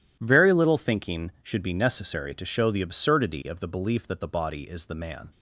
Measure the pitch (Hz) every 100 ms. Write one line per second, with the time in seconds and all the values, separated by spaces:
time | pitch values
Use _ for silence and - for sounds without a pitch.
0 | _ _ 113 139 190 175 160 156 - 107
1 | - 82 85 - - 110 92 87 123 -
2 | 101 80 71 69 92 - 113 101 87 -
3 | - 151 110 78 - 87 85 92 98 117
4 | - 92 76 85 80 76 69 87 - 80
5 | 82 69 - _